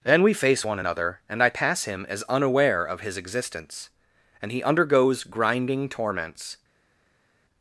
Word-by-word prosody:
Then 165 +4 +6
we 215 +1 +6
face 135 - +2
one 105 -3 -3
another, 85 -1 -3
and 115 +4 0
I 125 - +7
pass - - 0
him 100 -2 -8
as 100 +2 -6
unaware 135 +1 +2
of - - -7
his 95 - -7
existence, 95 -4 -8 0.5
and 100 +2 -8
he 125 0 -4
undergoes 135 -4 +3
grinding 125 +5 -1
torments. 100 -10 -6
120 Hz, 150 wpm, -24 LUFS, 100-135 Hz, 0.5 s, I